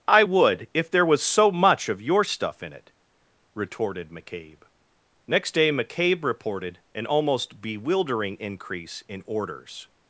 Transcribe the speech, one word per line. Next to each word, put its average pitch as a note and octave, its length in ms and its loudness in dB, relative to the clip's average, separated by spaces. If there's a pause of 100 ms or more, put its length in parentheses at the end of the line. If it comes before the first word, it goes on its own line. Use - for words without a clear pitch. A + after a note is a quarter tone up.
"I G#3+ 160 8
would, F3 520 4
if D#3+ 160 -2
there F3+ 160 4
was D3+ 180 4
so G#3+ 280 4
much F3 380 4
of G2 120 -4
your F3+ 220 2
stuff - 400 -6
in D#2 80 -12
it," - 200 -20 (640)
retorted F#2+ 560 -6
McCabe. E2 520 -16 (680)
Next - 240 -2
day D#3 200 2
McCabe E3+ 520 -2
reported G2 560 -6 (140)
an A2 120 -8
almost C#3+ 540 -2
bewildering A2 760 -4
increase F#2+ 720 -12
in F#2+ 180 -14
orders. E2+ 600 -8 (220)